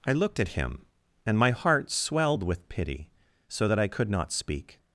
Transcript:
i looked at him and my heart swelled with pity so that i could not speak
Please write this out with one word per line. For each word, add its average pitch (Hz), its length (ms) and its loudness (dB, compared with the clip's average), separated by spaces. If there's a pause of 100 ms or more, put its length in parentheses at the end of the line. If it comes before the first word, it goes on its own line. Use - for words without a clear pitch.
i 131 80 2
looked 185 260 0
at 98 100 0
him 62 360 -6 (400)
and 110 120 2
my 123 140 6
heart 143 400 0
swelled 151 500 0
with 87 260 -2
pity 76 420 -6 (380)
so - 200 -2
that 104 120 4
i 104 80 2
could 107 220 -2
not 98 240 -2
speak - 480 -6 (140)